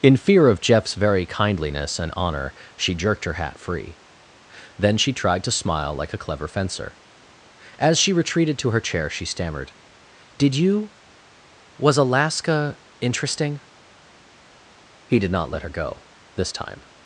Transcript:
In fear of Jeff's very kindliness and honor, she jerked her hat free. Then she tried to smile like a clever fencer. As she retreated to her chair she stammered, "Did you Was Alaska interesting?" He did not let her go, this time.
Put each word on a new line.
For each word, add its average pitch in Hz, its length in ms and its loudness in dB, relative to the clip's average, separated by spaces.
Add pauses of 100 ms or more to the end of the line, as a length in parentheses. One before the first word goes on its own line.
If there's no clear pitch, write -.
In 135 160 8
fear 185 300 6
of 104 140 4
Jeff's - 340 2
very 101 320 2
kindliness 78 720 -2
and 82 160 -6
honor, 78 400 -4 (200)
she 95 200 -2
jerked 95 300 -2
her 85 80 -4
hat 78 260 -6
free. 82 400 -8 (760)
Then 101 200 4
she 131 160 0
tried 92 300 -2
to - 80 -4
smile 76 420 -2
like 73 180 -6
a - 60 -8
clever 73 300 -8
fencer. - 500 -6 (800)
As 160 220 2
she - 120 2
retreated 165 480 2
to 123 120 0
her 113 80 2
chair 80 300 -2
she - 160 -8
stammered, 78 480 -6 (680)
"Did 139 160 2
you 202 360 0 (840)
Was 139 200 4
Alaska 147 800 -2 (200)
interesting?" 143 600 -4 (1400)
He 123 140 4
did 95 120 0
not 85 200 -2
let 78 100 -6
her 85 80 -10
go, 80 340 -8 (320)
this 92 160 -2
time. - 320 -12 (220)